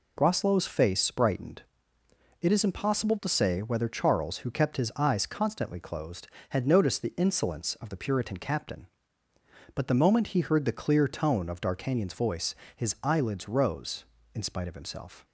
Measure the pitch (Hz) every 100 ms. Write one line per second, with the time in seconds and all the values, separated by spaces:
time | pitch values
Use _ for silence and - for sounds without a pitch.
0 | _ - 151 180 196 196 - - 117 92
1 | - - 117 90 82 - - _ _ _
2 | _ _ _ _ 175 202 208 - 208 208
3 | 214 220 - - 98 90 110 113 117 -
4 | 165 98 78 - 123 - 151 - 113 -
5 | 147 104 - - 214 - - 87 - 78
6 | 80 87 - - - 139 127 185 147 -
7 | 120 - 185 - 95 73 - - 107 98
8 | - 131 117 92 - 147 - - 95 _
9 | _ _ _ _ _ - - - 135 123
10 | 165 233 214 180 147 156 127 - - 151
11 | 139 - 156 113 85 87 98 90 - 127
12 | 95 - 117 95 - - - - 113 -
13 | 135 160 117 98 - 123 123 76 - -
14 | - _ _ 113 101 92 87 85 - -
15 | - - _